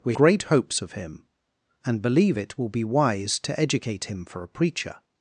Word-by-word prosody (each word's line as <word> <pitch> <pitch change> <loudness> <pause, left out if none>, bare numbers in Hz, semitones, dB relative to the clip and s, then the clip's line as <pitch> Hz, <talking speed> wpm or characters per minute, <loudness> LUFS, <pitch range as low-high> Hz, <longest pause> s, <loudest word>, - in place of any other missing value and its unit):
We 120 -2 -1
great 160 - +6
hopes 145 -7 +2
of - - -10
him, - - -12 0.6
and 115 -3 -2
believe 165 - +3
it 100 +6 -7
will 125 -3 -3
be 115 +2 -3
wise 110 -5 +1
to 145 +2 -5
educate 135 -9 -1
him 95 -4 -9
for 90 +1 -12
a - - -14
preacher." 170 - -3
120 Hz, 195 wpm, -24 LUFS, 105-150 Hz, 0.6 s, great